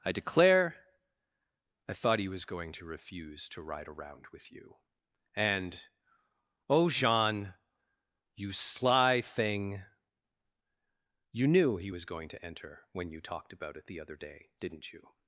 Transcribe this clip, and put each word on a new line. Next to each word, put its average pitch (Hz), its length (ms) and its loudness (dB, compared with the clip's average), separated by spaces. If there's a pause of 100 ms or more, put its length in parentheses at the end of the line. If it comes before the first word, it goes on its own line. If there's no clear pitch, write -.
I 95 80 0
declare 175 640 4 (1080)
I 104 60 -6
thought 113 260 2
he 98 80 -2
was 92 180 -6
going 85 280 -8
to 87 120 -14
refuse 78 640 -10
to - 120 -12
ride 78 260 -8
around 73 440 -14
with - 200 -20
you. - 260 -20 (580)
And, 98 520 -2 (840)
oh, 165 200 6
Jean, 110 640 2 (800)
you 101 160 -8
sly 127 720 4
thing! 101 600 -2 (1500)
You 123 160 2
knew 151 300 6
he 95 140 -6
was 90 160 -8
going 80 240 -8
to - 160 -14
enter 80 480 -14
when 87 180 -6
you 80 100 -12
talked - 320 -10
about 78 240 -12
it 76 100 -18
the 85 120 -10
other 78 180 -12
day, 76 420 -16
didn't 82 340 -10
you?" - 160 -20 (180)